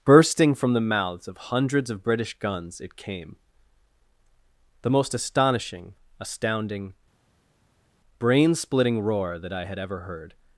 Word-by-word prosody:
Bursting 155 +1 +8
from 125 -1 +1
the 115 - +2
mouths 95 -6 -2
of 95 - -13
hundreds 130 0 -1
of 100 -4 -9
British 115 0 -1
guns 90 -4 -7
it - - -14
came, 90 -6 -11 1.5
the - - -2
most 135 0 +2
astonishing, 120 -7 -1 0.3
astounding, 105 -3 -5 1.2
brain 145 +8 +5
splitting 125 -7 +1
roar 100 -5 -2
that 90 +3 -12
I 90 -2 -6
had 95 +1 -10
ever 95 -1 -8
heard. 90 -4 -13
110 Hz, 130 wpm, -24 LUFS, 95-130 Hz, 1.5 s, Bursting